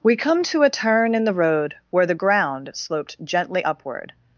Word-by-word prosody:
We 230 +2 +5
come 320 +9 +1
to 320 -3 0
a 285 - +7
turn 225 -2 +2
in 225 0 +1
the 215 - +1
road 160 -4 0 0.2
where 180 0 +3
the 180 - 0
ground 165 -8 0
sloped 155 0 -7
gently 175 +3 -2
upward. 155 -1 -6
180 Hz, 190 wpm, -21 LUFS, 160-225 Hz, 0.2 s, a